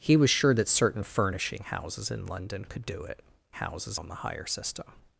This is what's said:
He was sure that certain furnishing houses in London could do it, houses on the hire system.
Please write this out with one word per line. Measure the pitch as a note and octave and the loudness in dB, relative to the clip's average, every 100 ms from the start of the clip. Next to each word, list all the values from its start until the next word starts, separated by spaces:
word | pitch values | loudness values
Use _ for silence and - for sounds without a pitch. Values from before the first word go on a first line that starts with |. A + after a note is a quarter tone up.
He | - D#3 | 8 8
was | C#3 | 8
sure | - C#3+ | 6 6
that | A2+ G#2 | 4 4
certain | - A2+ G#2+ | 4 4 2
furnishing | G2 - G2 F#2 - - | -4 0 0 0 -4 -6
houses | - F#2+ E2 - G#2+ | -8 -6 -6 -8 -6
in | A#2 | -6
London | F#2 F#2 G2 G2 | -6 -8 -8 -10
could | F#2+ - A#2+ | -8 -10 -8
do | - | -8
it, | - - _ _ _ | -10 -12 _ _ _
houses | - - D#2+ - | -8 -8 -6 -8
on | G#2 E2+ | -8 -8
the | F2 | -8
hire | - - - | -6 -6 -6
system. | - - - - - _ | -6 -6 -8 -14 -18 _